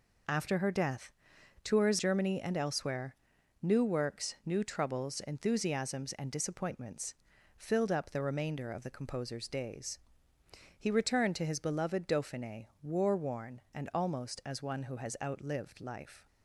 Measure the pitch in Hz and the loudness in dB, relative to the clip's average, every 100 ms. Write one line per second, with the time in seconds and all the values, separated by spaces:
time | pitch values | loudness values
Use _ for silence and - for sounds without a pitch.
0 | _ _ - 151 - 185 196 190 160 127 | _ _ -2 -2 2 2 2 2 2 0
1 | - _ _ - - - - 214 208 196 | -10 _ _ -20 -20 -14 4 6 6 4
2 | 185 190 190 190 175 175 143 - 143 127 | 4 4 2 0 0 0 0 0 -2 -2
3 | 131 - _ _ _ _ 170 226 240 165 | -6 -12 _ _ _ _ 4 4 6 4
4 | 147 - - - - 185 208 - 139 127 | 2 0 -8 -6 -2 0 0 -2 0 0
5 | 135 - - 147 214 233 185 139 135 135 | -2 -6 -6 -2 2 2 2 0 -2 -4
6 | 135 - 139 151 - - 180 - 117 - | -6 -6 -6 -2 -4 -4 -6 -6 -10 -8
7 | - - _ _ - - - 226 220 165 | -10 -10 _ _ -20 -20 0 2 4 2
8 | - 139 139 139 156 147 120 113 127 - | 0 -2 0 0 0 -2 -4 -6 -10 -10
9 | 135 127 120 117 - 135 117 - - - | -6 -4 -4 -6 -4 -4 -4 -6 -10 -10
10 | _ _ _ _ _ - - _ 214 214 | _ _ _ _ _ -20 -20 _ 2 4
11 | 220 254 220 170 160 147 160 151 165 185 | 4 4 4 2 -2 0 0 0 2 0
12 | 170 151 143 123 120 107 110 _ 147 170 | 2 2 2 -6 -6 -10 -14 _ -2 2
13 | 196 196 143 120 113 127 _ 151 143 170 | 4 4 0 -4 -6 -12 _ -6 -2 0
14 | 180 139 123 - 143 135 139 135 127 127 | 0 0 -4 -8 -8 -6 -4 -4 -4 -6
15 | 123 - 139 139 139 143 107 - 123 120 | -6 -4 -4 -4 -2 -4 -4 -10 -8 -8
16 | - - _ _ | -12 -18 _ _